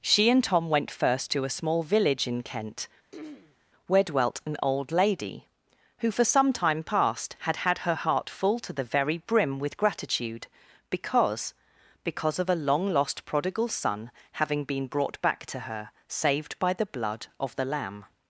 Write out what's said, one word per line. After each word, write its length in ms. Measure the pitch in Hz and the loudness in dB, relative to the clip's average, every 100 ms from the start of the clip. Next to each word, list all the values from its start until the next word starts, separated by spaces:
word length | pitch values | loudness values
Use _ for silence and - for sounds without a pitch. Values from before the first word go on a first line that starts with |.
She 280 | - 196 220 | 2 4 6
and 120 | 254 | 6
Tom 240 | - 180 165 | 4 2 4
went 220 | 147 139 | 0 0
first 400 | - 139 131 - | 0 2 2 0
to 140 | 139 | -2
a 60 | 135 | -2
small 340 | - 160 165 | -2 0 0
village 440 | 156 208 175 135 - | 2 2 4 2 0
in 140 | 120 | -2
Kent, 460 | 120 120 107 - - _ _ 320 302 254 160 _ _ _ - | -4 -6 -6 -8 -12 _ _ -16 -14 -16 -20 _ _ _ 2
where 160 | 190 | 2
dwelt 380 | 185 139 120 - - | 4 0 0 -2 -6
an 100 | 151 | -2
old 280 | 139 139 135 | 0 0 0
lady 560 | 165 208 190 98 98 _ _ _ _ _ _ | 2 2 0 -6 -10 _ _ _ _ _ _
who 120 | 233 | -2
for 140 | 233 | 2
some 280 | 233 277 269 | 4 4 4
time 300 | 247 170 151 | 2 0 0
past 540 | 160 208 127 120 - - | 0 2 2 0 -10 -6
had 160 | 165 160 | -4 -2
had 220 | 185 180 | 0 0
her 160 | 175 | -2
heart 340 | 160 160 131 - | -2 0 0 -2
full 300 | - 190 233 | 0 0 0
to 140 | - | -4
the 100 | 139 | -6
very 360 | 123 143 139 165 | 0 0 2 -2
brim 420 | - 226 147 135 | 0 2 2 -2
with 160 | 143 - | -4 0
gratitude 720 | 208 - 147 - 117 113 - _ - _ _ | 0 0 -6 -4 -4 -6 -14 _ -20 _ _
because 640 | - - 254 139 110 - _ _ _ _ _ | -6 0 2 2 0 -8 _ _ _ _ _
because 360 | - - 156 156 | -8 -2 -2 0
of 100 | 180 | 0
a 60 | |
long 360 | 170 139 147 196 | 0 2 2 4
lost 340 | 160 143 - | 2 2 -4
prodigal 440 | - 147 170 180 226 | -2 -2 -2 -2 -4
son 420 | - 117 104 120 - - | -2 -2 -2 -8 -14 -18
having 320 | - 151 147 | -4 -2 -2
been 220 | 139 139 135 | -2 -4 -2
brought 340 | 143 139 - | -2 -2 0
back 260 | 165 - | -2 -2
to 160 | - 127 | -8 -10
her 300 | 113 110 107 _ _ | -8 -8 -10 _ _
saved 520 | - 147 143 151 - | -2 0 0 -4 -2
by 140 | 180 | -2
the 140 | 185 208 | 0 -4
blood 400 | 123 110 110 - _ | -2 -4 -4 -10 _
of 160 | 135 - | -6 -2
the 80 | |
Lamb. 400 | 131 147 107 104 98 _ | -2 -2 -6 -10 -14 _